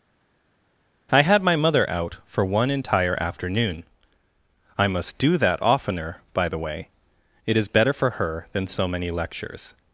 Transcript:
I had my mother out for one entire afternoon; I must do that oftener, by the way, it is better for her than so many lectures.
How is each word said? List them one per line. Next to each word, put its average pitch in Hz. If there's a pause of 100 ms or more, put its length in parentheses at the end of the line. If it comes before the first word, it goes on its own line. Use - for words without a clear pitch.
(1120)
I 135
had 190
my 180
mother 151
out 85 (100)
for 101
one 107
entire 95
afternoon; 90 (960)
I 101
must 92
do 165
that 92
oftener, 101 (120)
by 87
the 80
way, 80 (580)
it 110
is 107
better 113
for 131 (100)
her 82
than 95
so -
many 90
lectures. - (200)